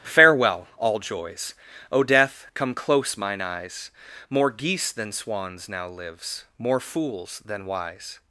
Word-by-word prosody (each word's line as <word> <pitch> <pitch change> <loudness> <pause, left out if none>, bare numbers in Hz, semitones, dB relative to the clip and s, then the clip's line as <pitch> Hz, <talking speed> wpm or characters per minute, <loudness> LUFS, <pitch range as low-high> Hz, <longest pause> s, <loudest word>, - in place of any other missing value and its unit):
Farewell, 160 -5 +8
all - - 0
joys; - - -7 0.4
O 135 - +4
Death, 135 0 +5
come 135 -3 -2
close 140 -2 +1
mine 100 -1 -4
eyes; 90 -1 -7 0.4
More 140 +1 +3
geese 155 +10 -1
than 110 -2 -7
swans 95 -3 -7
now 90 -3 -6
lives, 90 -2 -9
more 125 +3 0
fools 145 - -6
than 105 -2 -8
wise. 95 -3 -8
110 Hz, 135 wpm, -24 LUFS, 90-135 Hz, 0.4 s, Farewell